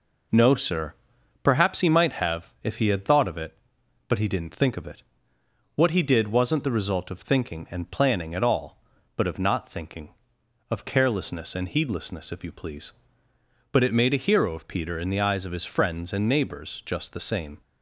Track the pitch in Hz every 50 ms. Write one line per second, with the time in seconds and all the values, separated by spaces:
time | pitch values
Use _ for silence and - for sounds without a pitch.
0 | _ _ _ _ _ _ - 113 117 127 139 - - - 87 80 80 73 - _
1 | _ _ _ _ _ _ _ _ _ 147 127 139 170 190 - - - 165 156 165
2 | 170 147 - - 90 85 82 85 - - _ _ - 117 - - 113 104 101 98
3 | - - 147 147 127 95 80 82 80 78 _ _ _ _ _ _ _ _ _ _
4 | _ _ 120 101 107 98 101 90 82 82 - - 143 131 - - 78 - - -
5 | _ _ _ _ _ _ _ _ _ _ _ _ _ _ _ - 160 170 160 185
6 | 156 135 131 113 110 104 107 120 123 - 156 147 127 143 120 110 98 101 98 90
7 | 90 - 92 - - - 139 135 120 - - 80 85 - 90 90 85 - - -
8 | 139 135 117 92 82 80 82 92 117 120 107 78 73 - _ _ _ _ _ _
9 | _ _ _ - 104 90 80 - 95 98 113 123 - - - 87 82 - - 80
10 | 78 - _ _ _ _ _ _ _ _ _ _ _ _ 113 - - - - 135
11 | 135 131 110 95 85 - 92 82 80 - - 90 92 90 - 151 160 131 98 80
12 | - - 90 78 - - - - - 82 - - - 82 73 73 - - _ _
13 | _ _ _ _ _ _ _ _ _ _ _ _ _ _ - 127 120 123 104 117
14 | 117 127 139 131 - - 214 196 123 90 80 78 - - - 92 80 82 85 82
15 | 87 92 95 101 101 101 101 95 90 90 87 87 - - - - 107 90 82 82
16 | 85 90 104 101 104 110 131 151 135 - - 71 76 - - - _ - 90 85
17 | - - - 85 - - 110 92 80 71 73 - _ _ _ _